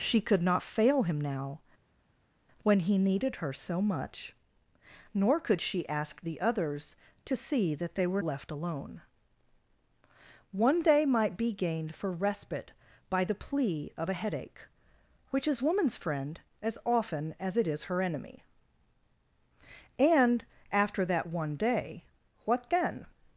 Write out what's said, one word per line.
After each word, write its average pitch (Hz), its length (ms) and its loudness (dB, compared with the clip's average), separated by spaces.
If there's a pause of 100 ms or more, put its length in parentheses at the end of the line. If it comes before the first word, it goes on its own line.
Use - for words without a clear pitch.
She - 180 2
could 202 220 2
not 180 220 2
fail 247 400 2
him 156 180 0
now, 139 400 -6 (1040)
when 208 160 6
he 190 180 2
needed 196 380 2
her 143 160 -4
so 170 280 -6
much, 190 540 -4 (800)
nor 208 240 4
could 190 220 2
she - 280 -4
ask 151 340 -6
the 165 180 -8
others 175 560 -2 (300)
to 262 100 0
see 185 400 0
that 170 180 -6
they 180 140 0
were 190 160 -2
left 147 280 -6
alone. 156 500 -6 (1500)
One 254 300 4
day 302 240 6
might 220 320 2
be 233 160 0
gained 160 400 -2
for 190 180 -4
respite 180 640 -4 (340)
by 185 160 0
the 185 100 0
plea 185 640 -2
of 160 140 -4
a 175 100 -4
headache, 170 400 -6 (720)
which 269 180 0
is 269 140 0
woman's 330 340 2
friend 147 460 -4 (180)
as 220 240 -2
often 165 560 0
as 185 160 -2
it 226 100 4
is 156 180 -2
her 185 180 0
enemy. 170 420 -4 (1500)
And, 254 460 4 (260)
after 202 360 0
that 170 220 0
one 160 280 -4
day, 196 480 -2 (420)
what 247 240 0
then? - 380 0 (300)